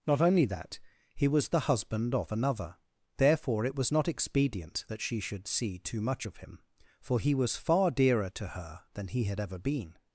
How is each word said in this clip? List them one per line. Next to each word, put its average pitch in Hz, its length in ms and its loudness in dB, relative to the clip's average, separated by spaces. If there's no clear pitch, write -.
Not 147 140 4
only 175 240 6
that; 90 340 -8
he - 140 2
was 139 220 2
the 160 120 2
husband 120 540 0
of 101 160 -2
another; 107 460 -2
therefore 131 480 2
it 135 100 -4
was 135 180 -2
not 147 160 2
expedient 131 800 -2
that 110 140 -8
she 117 180 -2
should 98 280 -8
see 95 320 -4
too - 220 -6
much 120 260 -2
of 98 120 -10
him, - 260 -16
for 123 200 0
he 143 140 2
was 131 220 0
far 175 360 2
dearer 117 400 4
to 98 160 -8
her 82 360 -12
than 101 140 -6
he 117 180 -2
had 95 140 -2
ever 92 180 -6
been. 98 400 -4